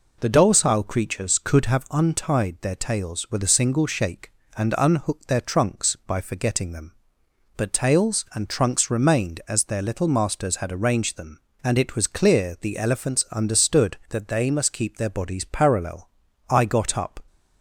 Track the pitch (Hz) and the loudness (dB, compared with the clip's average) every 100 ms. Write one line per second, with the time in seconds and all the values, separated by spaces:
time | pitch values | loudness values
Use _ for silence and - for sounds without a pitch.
0 | _ _ 117 135 196 208 139 110 104 120 | _ _ 2 6 6 6 4 0 0 -4
1 | 107 - 95 - - 139 110 131 - 147 | -4 -8 -4 -4 4 4 4 -2 0 0
2 | 165 160 - 139 95 85 98 92 - 110 | 0 0 0 0 0 -4 -6 -6 -4 -4
3 | 90 85 - 107 98 - 127 139 151 - | -4 -8 -6 -4 2 2 2 2 -2 -2
4 | 101 - - _ _ - 110 113 143 165 | -4 -4 -20 _ _ -2 0 2 4 2
5 | - - - 123 - 170 107 - - - | 0 -6 -2 -2 0 0 0 -2 -4 -4
6 | - 95 - 92 117 - 90 82 80 _ | -4 -6 -4 -4 -2 -2 -6 -10 -16 _
7 | _ _ _ _ _ - 104 - 131 156 | _ _ _ _ _ -8 -4 -2 2 2
8 | 220 208 - 113 104 - 127 123 - 117 | 2 -4 -6 -8 -6 -2 0 0 -2 2
9 | 143 147 90 82 - 107 - 101 98 - | 4 2 0 -10 -4 -4 -2 -4 -4 -2
10 | 170 127 104 - 95 - 95 92 117 120 | 0 0 0 -4 -6 -6 -6 -2 0 0
11 | 110 - 78 76 _ _ 123 123 127 - | -2 -8 -16 -18 _ _ 0 0 0 -2
12 | 101 - 202 143 90 87 107 90 113 127 | -4 2 4 4 0 -6 -8 -2 -2 -2
13 | 139 127 - 110 107 110 - 156 101 - | -2 -4 -4 -2 0 2 4 4 2 -2
14 | - 113 101 110 127 147 - - 110 - | -8 -8 -4 -2 0 0 -2 -2 -4 -2
15 | 110 101 90 92 - - 151 107 85 82 | -6 -4 -6 -8 -8 2 4 4 -2 -12
16 | - _ _ _ - 127 117 117 101 - | -18 _ _ _ 0 2 4 0 0 -4
17 | - - - _ _ _ | -6 -10 -20 _ _ _